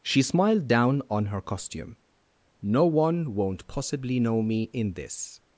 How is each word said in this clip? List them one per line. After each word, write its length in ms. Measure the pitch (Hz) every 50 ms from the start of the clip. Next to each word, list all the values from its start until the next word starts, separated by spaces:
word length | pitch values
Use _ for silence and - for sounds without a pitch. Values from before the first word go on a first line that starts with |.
| _
She 180 | - - 143
smiled 460 | 127 - - 170 190 214 220 214 147
down 360 | 117 117 120 120 123 139 139 - _
on 180 | 104 104 107
her 140 | 101 104 98
costume. 560 | - - 101 95 - - - 80 - - 104 _ _ _ _ _ _ _ _ _ _ _ _ _
"No 240 | - 101 107 135 170
one 500 | 170 156 156 156 160 170 175 165 139 101
won't 320 | 101 98 95 95 92 -
possibly 520 | - - 139 135 - - 139 131 123 127 123
know 220 | 120 117 113 113
me 280 | 110 110 113 110 110 110 -
in 200 | 127 110 104 87
this. 480 | - 67 - - - - - - - _ _ _